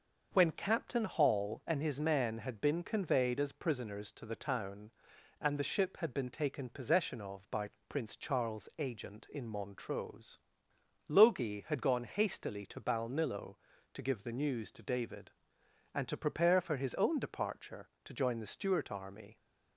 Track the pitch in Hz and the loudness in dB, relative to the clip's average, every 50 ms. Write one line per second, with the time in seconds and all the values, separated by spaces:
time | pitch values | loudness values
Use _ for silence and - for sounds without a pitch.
0 | _ _ _ _ _ _ - 190 180 165 - - - 196 220 - - - - 240 | _ _ _ _ _ _ 4 4 4 4 2 -4 0 0 0 0 0 -2 -2 -2
1 | 220 180 - - 151 131 110 101 101 104 110 139 _ - 160 139 147 156 131 135 | -2 0 2 4 4 4 4 2 0 -2 -4 -8 _ -4 -2 0 0 -2 -2 0
2 | 151 160 156 139 123 113 110 113 104 131 117 101 - 147 151 175 170 - - 208 | 0 2 2 2 2 0 -2 -2 -4 -6 -4 2 2 2 2 2 -2 -2 -2 -2
3 | 185 - 151 131 127 123 123 135 143 135 - _ - 175 143 123 120 107 101 101 | 0 2 2 4 4 2 2 0 -2 -2 -4 _ -2 -2 0 0 -2 -4 -4 -6
4 | 104 - - - - 107 110 - - - 131 117 104 98 101 101 104 110 _ _ | -6 -8 -10 -12 -8 -8 -6 -4 -2 -2 -2 -2 -2 -4 -8 -10 -14 -16 _ _
5 | _ - - - - _ _ _ - 147 143 143 139 - - - 190 180 - - | _ -20 -20 -20 -20 _ _ _ -2 -2 0 0 -2 0 2 0 0 0 0 -6
6 | 175 147 120 139 131 123 - - 156 139 - - 131 120 - - 123 110 156 196 | -6 -2 -2 -2 -4 -4 -2 -2 -2 -2 -2 -4 -8 -6 -6 -8 0 2 2 2
7 | - - - 117 104 98 98 98 101 _ - 110 104 104 _ _ _ _ - 143 | 2 0 -6 -6 -6 -8 -8 -10 -8 _ -2 -2 -2 -2 _ _ _ _ -4 -4
8 | 117 107 - _ - - 143 127 120 113 110 107 - - _ - 147 131 120 113 | -4 -4 -10 _ -2 0 0 2 2 0 -2 -6 -8 -12 _ -4 -4 -4 -4 -6
9 | - 98 101 110 - - - 147 123 113 107 104 98 101 98 - - - 147 120 | -10 -10 -10 -12 -14 -8 -8 -6 -6 -4 -4 -4 -4 -6 -8 -12 -6 -2 -2 -2
10 | 98 101 - 110 110 - - _ _ _ _ _ _ _ _ _ _ _ _ _ | -2 -4 -8 -14 -18 -20 -20 _ _ _ _ _ _ _ _ _ _ _ _ _
11 | _ - 151 - 214 240 190 - 123 107 104 104 - - 156 127 - 139 123 123 | _ 4 10 10 10 10 10 2 -2 -2 -2 -6 -2 -2 -2 2 4 4 4 2
12 | 120 110 - - 220 202 - - - 139 104 104 101 - - 123 104 123 117 113 | 0 -4 0 0 0 0 0 -4 -6 -4 -4 -4 -8 -6 -10 -4 -2 0 0 0
13 | 117 117 131 156 160 135 101 101 101 104 101 _ _ _ _ _ _ _ _ - | -2 -2 0 0 0 0 -2 -4 -6 -10 -14 _ _ _ _ _ _ _ _ -4
14 | 120 127 127 101 - 127 117 127 147 147 131 117 107 - _ - 101 - 123 127 | -2 -2 -2 0 -2 -6 -2 0 0 0 0 -2 -4 -6 _ -10 -2 -2 0 0
15 | 120 101 104 104 101 - _ _ _ _ _ _ _ _ _ _ _ _ - 143 | -2 -4 -6 -12 -12 -16 _ _ _ _ _ _ _ _ _ _ _ _ -4 -4
16 | 127 - 151 - - 151 - - 170 170 180 185 - - 151 123 135 123 - - | -2 -2 -4 -2 -2 -2 2 4 4 6 6 4 2 0 -2 -2 -2 -2 2 2
17 | 196 277 339 262 151 - - - 110 98 - - - - - 101 101 _ _ _ | 2 2 2 0 -2 -4 -2 -2 -2 -2 -2 -8 -12 -14 -12 -14 -14 _ _ _
18 | _ - 127 - 139 127 120 113 110 - - - - 196 190 170 - - 110 98 | _ -12 -4 0 0 0 0 -2 -6 -8 -8 -4 0 0 0 0 0 -4 -8 -8
19 | 95 98 98 107 107 104 - _ _ _ _ _ _ _ _ | -8 -10 -10 -12 -14 -16 -18 _ _ _ _ _ _ _ _